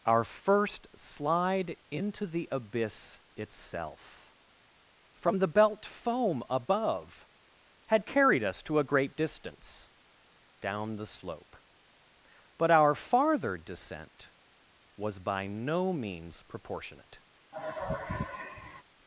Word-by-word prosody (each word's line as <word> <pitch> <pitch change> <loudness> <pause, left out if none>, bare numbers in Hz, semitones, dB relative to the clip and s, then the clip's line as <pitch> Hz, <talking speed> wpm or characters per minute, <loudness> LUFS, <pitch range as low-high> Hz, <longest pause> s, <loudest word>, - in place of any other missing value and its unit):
"Our 115 +1 +6
first 205 - +1
slide 175 +3 0 0.2
into 205 +6 -3
the 170 -2 -4
abyss 115 -4 -4 0.2
itself, - - -11 0.8
from 190 - +1
the 190 - +4
belt 210 +5 +5
foam 235 - -1
above, 160 - -1 0.6
had 220 -2 +4
carried 275 -1 +6
us - - -2
to 155 -2 +1
a - - +3
great 140 +1 +1
distance 160 -1 -6 0.7
down 105 +2 -4
the 105 +1 -8
slope; - - -11 1.0
but 165 0 +4
our 150 -2 +9
farther 270 - +2
descent 80 - -13 0.7
was 105 -1 -6
by 95 +1 -2
no 155 - -1
means 90 - -7
proportionate. - - -12
155 Hz, 100 wpm, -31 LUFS, -, 1.0 s, our